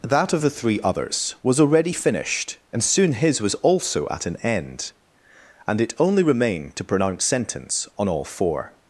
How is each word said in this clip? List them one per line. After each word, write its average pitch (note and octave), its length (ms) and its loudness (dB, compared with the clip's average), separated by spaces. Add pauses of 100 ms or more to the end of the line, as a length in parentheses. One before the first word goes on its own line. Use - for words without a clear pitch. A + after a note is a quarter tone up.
That C#3 320 2
of D#3+ 100 0
the D3 80 4
three A2+ 320 0
others - 600 -2
was B2+ 180 2
already D#3+ 320 4
finished, - 680 -4 (140)
and A2+ 100 -2
soon F#3+ 300 4
his C3+ 280 2
was G2+ 140 0
also E3 540 0
at - 180 -6
an E2+ 100 -4
end, D#2 560 -4 (760)
and G#2+ 140 0
it A2+ 180 0
only F#3+ 240 4
remained A#2 540 0
to G2 80 -8
pronounce F#2+ 400 0
sentence - 680 -4 (100)
on G2+ 100 0
all D#2 160 -2
four. D#2 520 -4 (140)